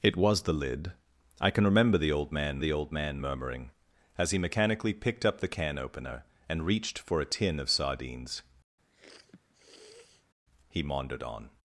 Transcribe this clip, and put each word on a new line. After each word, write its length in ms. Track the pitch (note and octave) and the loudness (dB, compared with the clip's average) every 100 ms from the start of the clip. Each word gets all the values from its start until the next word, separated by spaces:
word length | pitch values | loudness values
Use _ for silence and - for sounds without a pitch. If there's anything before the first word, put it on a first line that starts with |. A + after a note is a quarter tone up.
"It 140 | G2+ F2 | 4 6
was 240 | G#2 G2+ | 4 4
the 120 | - | 2
lid," 400 | D#2 C2+ B1+ F2+ - _ _ _ _ | 0 0 -4 -6 -12 _ _ _ _
I 120 | G2 | 2
can 120 | - | 4
remember 360 | G2+ G#2 A#2 F#2 | 6 6 6 4
the 120 | D2+ | 2
old 200 | D2 C#2+ | 0 -2
man 280 | D2+ D2 C#2 | -2 -2 -2
the 120 | D#2 | 0
old 200 | D2+ D2 | 0 -2
man 280 | D2+ D2+ C#2 | -4 -4 -4
murmuring, 540 | C#2 C2+ B1+ B1 B1+ _ _ _ _ - | -6 -4 -6 -8 -12 _ _ _ _ -2
as 140 | F2 | 0
he 60 | G2 | 2
mechanically 540 | F2 - G#2+ A2 A2 | 0 2 2 2 -2
picked 320 | G#2 B2 - | -2 -4 0
up 160 | G#2+ - | 0 0
the 80 | F#2 | -6
can 300 | - D#2 C#2+ | -2 -4 -4
opener 480 | C2 C#2 B1+ B1 - _ - | -6 -8 -10 -10 -14 _ -6
and 160 | E2 E2 | -2 2
reached 320 | G#2+ - - | 0 0 -10
for 240 | - E2 | -2 0
a 40 | C#2+ | 0
tin 340 | - G2 D2+ | 0 0 0
of 100 | C2+ | -2
sardines," 720 | - C#2 C2 B1+ B1 - - _ _ _ _ _ _ - - _ - _ _ _ - - A4+ - _ _ _ _ _ _ | 0 0 -4 -8 -10 -10 -12 _ _ _ _ _ _ -20 -20 _ -20 _ _ _ -20 -20 -20 -20 _ _ _ _ _ _
"He 140 | - | -4
maundered 400 | C#2+ C#2 C2+ B1+ | -2 -4 -4 -6
on. 260 | A#1+ A1 A1 _ _ | -8 -10 -14 _ _